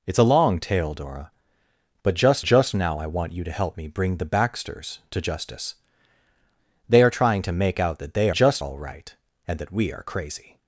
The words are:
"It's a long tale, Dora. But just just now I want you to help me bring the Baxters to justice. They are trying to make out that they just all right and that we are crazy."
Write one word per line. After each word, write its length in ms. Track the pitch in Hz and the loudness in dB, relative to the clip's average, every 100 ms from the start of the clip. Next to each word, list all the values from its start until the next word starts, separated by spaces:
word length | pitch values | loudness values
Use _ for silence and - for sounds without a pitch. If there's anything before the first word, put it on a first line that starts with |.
| - | 0
"It's 120 | 95 | 4
a 40 | |
long 360 | 117 147 156 87 | 6 6 4 0
tale, 340 | - 95 78 | 0 -2 -2
Dora. 380 | 76 71 67 71 _ _ _ _ _ _ _ | -6 -10 -12 -16 _ _ _ _ _ _ _
But 120 | 101 | -4
just 300 | 87 127 143 | 4 4 4
just 320 | - 123 135 | 4 4 4
now 240 | 101 87 76 | -2 -2 -4
I 100 | 78 | -4
want 240 | 85 85 | -4 -4
you 100 | 87 | -6
to 100 | 82 | -8
help 240 | 80 92 - | -4 -4 -4
me 120 | 78 | -10
bring 300 | - 92 90 | -2 -2 -2
the 140 | 80 | -2
Baxters 680 | 101 117 - - - - - _ | 0 0 -4 -10 -12 -14 -16 _
to 100 | 98 | -6
justice. 540 | 85 78 - 58 - - _ _ _ _ _ _ _ _ _ _ - | -4 -6 -10 -10 -12 -12 _ _ _ _ _ _ _ _ _ _ 4
They 140 | 120 | 6
are 80 | 123 | 6
trying 320 | - 120 101 | 4 2 2
to 100 | 92 | -2
make 280 | 87 95 90 | 0 0 0
out 180 | 87 80 | -4 -4
that 160 | 78 | -6
they 160 | - 107 | 0 0
just 300 | 90 131 - | 4 4 2
all 160 | 69 69 | -8 -10
right 360 | 71 73 - _ _ _ - | -14 -14 -20 _ _ _ -8
and 120 | 82 | -8
that 140 | 80 | -4
we 200 | 98 98 | -2 -2
are 100 | - | -4
crazy." 520 | - 98 76 - - _ | -8 -8 -8 -12 -14 _